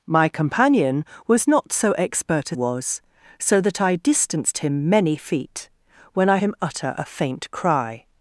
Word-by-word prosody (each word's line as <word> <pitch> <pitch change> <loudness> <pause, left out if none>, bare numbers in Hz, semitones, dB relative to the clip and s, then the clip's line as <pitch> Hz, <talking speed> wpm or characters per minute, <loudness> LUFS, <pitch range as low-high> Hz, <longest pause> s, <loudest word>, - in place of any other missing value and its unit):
My 160 0 +4
companion 155 - +2 0.2
was 230 +4 +3
not 295 0 +3
so 215 -3 +2
expert 165 -5 -1
a - - -4
was, 125 +1 -3 0.4
so 200 -2 +3
that 205 0 -1
I 185 -1 +3
distanced 175 - +1
him 150 +2 -1
many 175 -8 +3
feet, - - -7 0.4
when 190 0 +2
I 195 - +5
him 205 +1 -1
utter - - -4
a - - -5
faint 135 -5 -6
cry. 130 -10 -2
165 Hz, 160 wpm, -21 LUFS, 145-205 Hz, 0.4 s, I